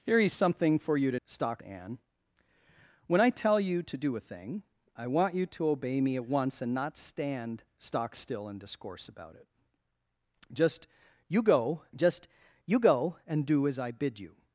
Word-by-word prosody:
"Here 230 Hz, +1 st, +5 dB
is 200 Hz, -5 st, +4 dB
something 170 Hz, -5 st, +3 dB
for 155 Hz, 0 st, -1 dB
you 135 Hz, -2 st, +2 dB
to 125 Hz, -, -2 dB
stock, 115 Hz, -1 st, -5 dB
Anne. 100 Hz, +5 st, -13 dB, 1.1 s
When 175 Hz, +4 st, +5 dB
I 245 Hz, +2 st, +7 dB
tell 215 Hz, -3 st, +3 dB
you 180 Hz, -3 st, 0 dB
to 150 Hz, -, -8 dB
do 140 Hz, -2 st, -2 dB
a -, -, -7 dB
thing 115 Hz, -, -11 dB, 0.3 s
I 115 Hz, +1 st, -10 dB
want 175 Hz, +8 st, +2 dB
you 185 Hz, 0 st, 0 dB
to 160 Hz, -2 st, -3 dB
obey 135 Hz, -2 st, -1 dB
me 135 Hz, -1 st, +1 dB
at 125 Hz, -2 st, -5 dB
once 135 Hz, -1 st, -1 dB
and 125 Hz, -1 st, -2 dB
not 145 Hz, +4 st, -3 dB
stand 125 Hz, -7 st, -6 dB, 0.2 s
stock -, -, -5 dB
still 105 Hz, 0 st, -6 dB
and 100 Hz, -1 st, -11 dB
discourse 100 Hz, 0 st, -11 dB
about -, -, -18 dB
it. -, -, -26 dB, 1.1 s
Just 165 Hz, +1 st, +1 dB, 0.4 s
you 210 Hz, +8 st, +3 dB
go 160 Hz, -8 st, +3 dB
just 175 Hz, +1 st, +2 dB, 0.4 s
you 220 Hz, +8 st, +4 dB
go 170 Hz, -8 st, +4 dB
and 150 Hz, -2 st, -1 dB
do 145 Hz, -1 st, +3 dB
as 140 Hz, -2 st, -2 dB
I 125 Hz, -2 st, -4 dB
bid 120 Hz, -2 st, -4 dB
you." 90 Hz, -5 st, -17 dB
145 Hz, 185 wpm, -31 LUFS, 125-175 Hz, 1.1 s, I